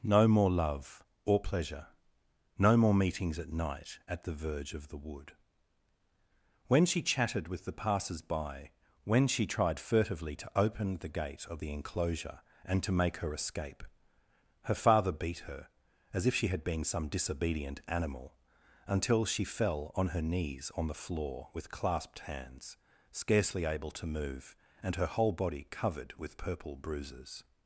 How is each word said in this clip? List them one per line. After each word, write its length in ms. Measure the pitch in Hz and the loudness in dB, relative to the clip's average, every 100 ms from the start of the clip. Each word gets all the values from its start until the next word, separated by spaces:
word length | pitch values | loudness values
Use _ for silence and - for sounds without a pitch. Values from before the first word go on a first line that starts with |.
No 240 | 104 101 113 | 6 8 8
more 220 | 107 98 | 8 6
love 540 | 90 80 71 - - _ _ | 4 2 -2 -8 -18 _ _
or 140 | - 101 | 2 2
pleasure, 460 | - 92 78 71 - _ _ _ _ _ _ - | 2 -4 -4 -8 -14 _ _ _ _ _ _ 4
no 180 | 101 | 6
more 180 | 117 113 | 8 8
meetings 440 | 98 95 - 87 78 | 6 4 0 -4 -4
at 160 | 80 | -4
night 460 | 80 80 69 - - - | -2 -2 -4 -12 -18 -8
at 160 | 87 | -6
the 100 | - | -6
verge 400 | 76 78 73 73 | -4 -4 -4 -6
of 140 | 78 73 | -10 -10
the 100 | 73 | -12
wood. 360 | 76 71 71 - _ _ _ _ _ _ _ _ _ _ _ _ | -10 -12 -14 -20 _ _ _ _ _ _ _ _ _ _ _ _
When 220 | _ 135 175 | _ 6 6
she 160 | 180 | 2
chatted 440 | - - 117 - 82 | 0 0 0 0 -4
with 180 | 90 | -6
the 60 | - | -6
passers 520 | - 110 101 - 80 | -4 0 0 -2 -8
by, 480 | - 80 76 69 73 _ _ _ | -4 -4 -4 -10 -16 _ _ _
when 240 | - 117 135 | 2 4 4
she 180 | - | 2
tried 340 | 107 - 90 78 | -2 2 2 2
furtively 560 | - 113 104 80 78 78 | 2 2 2 -2 -6 -8
to 120 | - | -2
open 420 | - 107 104 98 92 | 2 2 2 -4 -2
the 120 | 80 | -6
gate 360 | 80 73 73 - | -6 -6 -8 -10
of 140 | 80 | -8
the 140 | 78 | -6
enclosure 680 | 73 - - 87 82 73 69 _ _ | -6 -6 -2 0 0 -6 -14 _ _
and 160 | - 95 | 0 0
to 80 | - | 4
make 240 | 92 87 - | 4 4 2
her 160 | 80 | -4
escape, 500 | 76 - - 73 - - _ _ _ _ _ _ _ | -4 -6 -6 -8 -10 -16 _ _ _ _ _ _ _
her 120 | - | -4
father 360 | 107 117 110 95 | 4 6 6 4
beat 280 | 80 85 85 | -2 -4 -6
her 280 | - 69 - _ _ _ _ | -10 -12 -12 _ _ _ _
as 120 | 98 | 0
if 80 | 107 | 0
she 140 | - 98 | 2 -2
had 160 | 90 | -2
been 220 | 87 80 | -2 -2
some 240 | 76 87 78 | -2 -4 -2
disobedient 720 | 90 - 71 85 78 69 71 - | -2 -4 -2 0 0 -4 -10 -4
animal, 480 | 85 76 65 64 _ _ _ _ _ - | -2 -2 -6 -12 _ _ _ _ _ -2
until 380 | 98 - 113 | 0 2 2
she 180 | 107 - | 2 -2
fell 480 | 95 - 107 76 76 - | -4 0 0 0 -4 -2
on 120 | 92 | 0
her 140 | 85 | 0
knees 500 | 80 90 78 67 - - | 0 0 -2 -6 -8 -4
on 100 | 80 | -4
the 140 | 76 | -4
floor 480 | - 82 73 65 65 | -6 -4 -4 -6 -10
with 160 | - - | -12 -10
clasped 480 | - 95 82 - - | -4 -2 -2 -6 -14
hands, 580 | - 71 64 65 - - _ _ _ | -10 -10 -10 -16 -18 -20 _ _ _
scarcely 540 | - - 107 95 95 | -10 2 2 2 -2
able 260 | 80 78 78 | -2 -2 -6
to 140 | - | -8
move 500 | 85 76 73 67 - _ _ _ | -6 -4 -4 -8 -14 _ _ _
and 120 | 98 | -4
her 120 | 87 87 | -2 -2
whole 240 | - 113 | 2 0
body 340 | 85 90 71 - | 2 -2 -4 -10
covered 420 | - 107 73 62 - | -4 -4 -4 -12 -10
with 180 | 76 - | -10 -8
purple 380 | 90 85 78 | -6 -6 -8
bruises. 680 | 69 76 73 71 64 67 - _ _ | -10 -6 -6 -8 -14 -14 -16 _ _